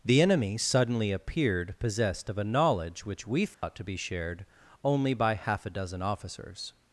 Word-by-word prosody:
The 125 +6 +7
enemy 135 - +4
suddenly 115 -3 +3
appeared 95 - -1
possessed 110 -5 -1
of 105 -2 -5
a - - 0
knowledge 105 - +2
which 100 -1 -8
we 150 - +2
thought - - -9
to - - -10
be 100 -2 -7
shared 85 +1 -5 0.4
only 140 -1 +3
by 115 -3 +2
half 105 0 -3
a - - -6
dozen 95 -2 -6
officers. 100 -9 -6
105 Hz, 175 wpm, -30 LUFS, 95-130 Hz, 0.4 s, The